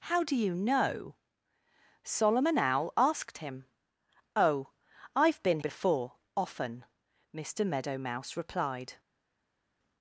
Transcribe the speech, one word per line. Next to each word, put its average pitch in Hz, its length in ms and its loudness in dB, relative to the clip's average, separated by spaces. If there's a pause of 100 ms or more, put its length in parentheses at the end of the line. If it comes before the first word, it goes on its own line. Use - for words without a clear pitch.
"How 349 180 2
do 294 120 0
you 208 200 2
know?" 196 600 0 (840)
Solomon 254 540 2
Owl 143 400 0
asked - 400 0
him. 135 300 -12 (680)
"Oh, 147 360 2 (440)
I've 302 280 4
been 170 160 2
before, 147 580 -2 (200)
often," 123 480 -6 (480)
Mister 156 320 -4
Meadow 139 320 -2
Mouse 131 400 -4
replied. 139 580 -4 (1040)